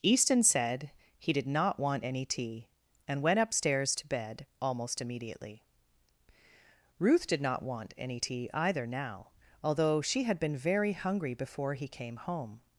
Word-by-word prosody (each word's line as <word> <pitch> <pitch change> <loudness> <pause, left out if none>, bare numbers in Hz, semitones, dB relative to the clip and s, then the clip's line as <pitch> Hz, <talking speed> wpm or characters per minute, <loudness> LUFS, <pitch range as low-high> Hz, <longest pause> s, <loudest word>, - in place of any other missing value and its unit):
Easton 250 +4 +7
said 130 - +5 0.3
he 165 - +1
did 140 -2 -1
not 150 +3 +1
want 140 -2 -1
any 130 +2 -4
tea, 115 -3 -5 0.4
and 140 0 -2
went 175 +7 +5
upstairs 140 -11 +3
to - - -5
bed 115 +1 -6
almost 120 -2 -2
immediately. 115 -3 -9 1.4
Ruth 280 - +5
did 165 -5 +1
not 130 -2 -1
want 120 -4 -8
any 125 -1 -7
tea 125 0 -3
either 155 -4 0
now, 120 -5 -7 0.3
although 155 0 +3
she 260 - +1
had 210 -8 0
been 150 -3 -1
very 200 +8 +1
hungry 185 -7 -2
before 140 +3 -5
he 145 0 -7
came 120 -2 -10
home. 120 -8 -7
140 Hz, 155 wpm, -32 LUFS, 125-165 Hz, 1.4 s, Easton